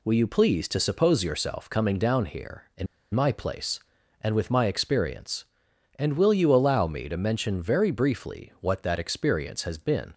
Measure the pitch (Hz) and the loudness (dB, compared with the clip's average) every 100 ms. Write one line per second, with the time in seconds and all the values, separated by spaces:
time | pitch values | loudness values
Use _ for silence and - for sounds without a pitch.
0 | 110 113 113 - 220 87 - 95 - - | 2 2 2 4 2 2 -2 -2 -2 2
1 | 165 139 87 - - - - 113 107 95 | 2 2 0 -4 -6 -8 -4 0 0 2
2 | 113 131 90 - - - _ - - _ | 2 0 -2 -6 -12 -16 _ -10 -10 _
3 | _ 113 139 101 - - - - _ _ | _ 0 0 0 -6 -6 -8 -8 _ _
4 | _ _ 110 107 104 123 110 - - 131 | _ _ 0 0 2 2 2 0 -2 0
5 | 80 58 - - - _ _ _ _ - | 0 -4 -10 -10 -12 _ _ _ _ -4
6 | 151 143 202 202 165 127 139 131 85 71 | -2 2 4 4 6 6 6 2 0 -2
7 | 67 85 104 113 - 95 85 147 208 110 | -6 -2 -2 -2 -2 -2 0 2 2 2
8 | 139 123 - - - _ 92 95 87 85 | 0 0 -6 -12 -16 _ -2 -2 -2 -2
9 | - - 151 85 69 - - 80 - 131 | -4 -2 0 0 -2 -8 -8 -6 -2 -2
10 | 50 | -2